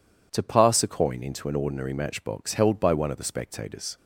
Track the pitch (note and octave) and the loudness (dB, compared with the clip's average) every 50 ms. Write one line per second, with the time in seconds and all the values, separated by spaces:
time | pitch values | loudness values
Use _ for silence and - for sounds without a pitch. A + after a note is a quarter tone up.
0 | _ _ _ _ _ _ - - G#2 - - A#2 A2 A#2 A2+ - - - - - | _ _ _ _ _ _ -4 -4 -4 4 6 6 6 8 6 2 0 -2 0 0
1 | E2+ C#2 B1 B1 B1 C#2 C#2 - - C#2+ C#2+ D2 C#2 D2 C#2 C2+ C2 C2 C2+ C#2 | 0 0 0 -4 -8 -8 -8 -6 -6 -4 -2 -2 -2 -2 -4 -4 -6 -6 -4 -4
2 | D2 - - - _ - G#1+ - _ - - - G#2+ G#2+ G#2+ G2 - F2 E2+ D2 | -4 -6 -6 -8 _ -8 -10 -8 _ -6 2 4 4 4 4 4 2 2 2 2
3 | D2+ D2 C2+ - - - _ B1+ A#1+ _ - - G#1+ G1+ - - - - - _ | 0 -2 -4 -6 -8 -8 _ -8 -10 _ -10 -12 -10 -12 -12 -10 -10 -12 -12 _
4 | _ | _